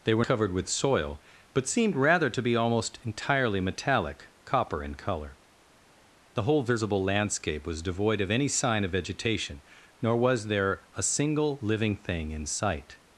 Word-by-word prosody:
They 110 - +3
were 115 +1 +3
covered 110 -4 +1
with 90 -1 -3
soil, 75 0 +1 0.3
but 130 -1 0
seemed 220 - +2
rather 155 +4 +5
to 130 - -3
be 120 0 +2
almost 115 0 +1
entirely 120 -2 0
metallic, 95 -3 -1 0.2
copper - - -1
in 70 0 -9
color. 75 -3 -7 1.0
The - - -1
whole 150 0 +3
visible 110 -5 0
landscape 100 -6 -1
was 80 -2 -6
devoid 100 +4 0
of 100 - -1
any 135 +6 +3
sign 110 -5 +2
of 95 - -4
vegetation, 95 -4 -2 0.4
nor 115 +1 +2
was 120 -2 +2
there 100 -2 0
a - - -6
single 150 -1 +2
living 105 0 0
thing 85 -6 -5
in 75 -1 -8
sight. 75 - -3
105 Hz, 165 wpm, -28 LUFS, 95-120 Hz, 1.0 s, rather